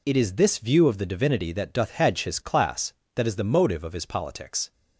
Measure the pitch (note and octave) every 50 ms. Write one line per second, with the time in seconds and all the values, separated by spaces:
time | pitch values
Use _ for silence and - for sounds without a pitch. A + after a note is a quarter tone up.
0 | _ C#3+ C3+ C3+ A#2+ F#2+ F#2 A2 G3 G#3 - - - A2 C3+ E3+ E3+ C#3+ G#2+ F#2+
1 | G2+ F2+ F#2+ F2 B2+ D3+ C#3 G2 F2 E2 E2+ G2+ F#2+ D2+ _ B2+ A2+ - - -
2 | E3 C3 F#2 - - F#2 E2 - _ - - D3 G#2 C#2 - - - - _ _
3 | _ _ _ B2 A#2 A#2 G2+ G2 G2+ G#2 C3 F3+ F#3 A#2 F2 D2+ E2 E2 F2+ A2+
4 | - _ - F#2 E2 C#2 - - - - - - - - _ _ _ _ _